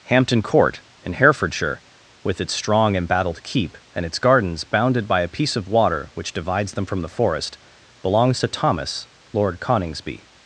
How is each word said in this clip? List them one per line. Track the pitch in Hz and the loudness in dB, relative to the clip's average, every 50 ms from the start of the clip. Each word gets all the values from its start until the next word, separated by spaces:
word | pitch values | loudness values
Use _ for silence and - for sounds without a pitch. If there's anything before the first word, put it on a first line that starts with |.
| _ | _
"Hampton | - 120 127 131 - 127 113 | 2 2 2 4 4 2 0
Court, | 101 - - 151 92 65 - - - - - - - | 0 2 4 4 4 4 2 -4 -20 -20 -20 -12 -10
in | - 87 | -8 0
Herefordshire, | - 127 147 147 - 98 82 - - 87 76 67 - - - - - - - - - _ | 4 4 4 4 4 -2 -4 -2 -4 -4 -4 -4 -6 -12 -20 -20 -20 -20 -20 -20 -8 _
with | 104 92 - | -4 -2 -2
its | 95 - - | -4 -4 -4
strong | - - - 104 110 110 107 98 | -6 0 2 2 4 4 4 2
embattled | 92 87 82 - 90 95 90 85 - - | 0 0 0 0 0 0 -2 -4 -8 -12
keep, | - - 127 92 78 - - _ _ - | -4 -2 -2 -2 -2 -6 -18 _ _ -6
and | 90 87 | -6 -6
its | 82 - | -4 -6
gardens | - - 123 135 131 101 90 82 78 - | 0 4 4 4 4 4 0 -4 -6 -6
bounded | - - 107 117 131 123 123 101 | -2 0 2 2 2 0 0 0
by | 107 98 90 | 0 0 0
a | 87 | 0
piece | 85 - - 151 139 - | -2 -4 -4 -4 -2 -2
of | 117 90 | -6 -4
water | 95 104 113 110 92 82 73 69 - - | 0 2 2 2 2 0 -2 -6 -8 -10
which | 85 85 - - | -10 -10 -6 -8
divides | 98 80 90 90 101 107 98 - | -6 -4 -2 -2 -2 -2 -4 -4
them | - 98 | -6 -6
from | - 101 95 | -4 -4 -6
the | 82 80 | -6 -6
forest, | - - 120 98 80 73 - - - - - - - - - - _ _ | -2 0 0 0 0 -2 -6 -8 -12 -16 -20 -20 -20 -20 -20 -20 _ _
belongs | - 95 98 110 123 127 127 - | -2 0 2 4 4 2 2 0
to | - | -2
Thomas, | 117 - - - 151 107 76 69 - - - - - _ _ _ - - | -4 -4 -2 0 0 0 -2 -4 -8 -10 -12 -14 -16 _ _ _ -4 -2
Lord | 107 104 95 85 - | 0 0 0 -2 -4
Coningsby. | - - 127 107 90 82 73 - - 78 65 - - - _ - _ | -2 0 0 0 0 -4 -8 -10 -10 -10 -12 -12 -16 -20 _ -20 _